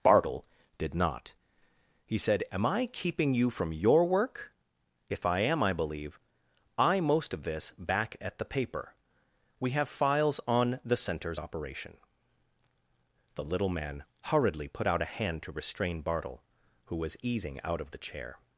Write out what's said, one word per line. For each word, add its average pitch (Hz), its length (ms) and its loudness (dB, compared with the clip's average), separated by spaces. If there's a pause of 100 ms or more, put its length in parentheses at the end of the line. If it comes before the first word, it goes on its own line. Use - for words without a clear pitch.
Bartle 85 420 6 (340)
did 78 160 -2
not. 82 400 0 (720)
He 113 100 -2
said, 104 340 2
"Am 98 140 0
I 214 220 0
keeping 160 460 -2
you 123 160 2
from 85 220 -4
your 110 340 6
work? 190 460 -2 (580)
If - 160 -6
I 90 160 2
am, 147 200 2
I 98 120 2
believe 76 460 -4 (580)
I 165 220 4
most 156 340 2
of 73 100 -8
this 80 340 -4
back 98 420 -2
at - 200 -10
the 110 60 -4
paper; - 500 -6 (640)
we 127 120 -2
have 147 160 0
files 147 600 2
on 123 360 4
the 120 140 2
Center's 85 420 -2
operation." - 600 -8 (1400)
The 73 100 -6
little 90 260 0
man 73 340 -6 (180)
hurriedly 87 460 2
put - 180 -4
out 87 160 2
a - 120 -4
hand 82 280 -2
to 76 100 -12
restrain 82 480 -4
Bartle 76 440 -4 (400)
who 90 100 -6
was 80 260 -2
easing 92 440 -4
out 82 160 -2
of 71 100 -8
the 73 80 -14
chair. 64 400 -12 (180)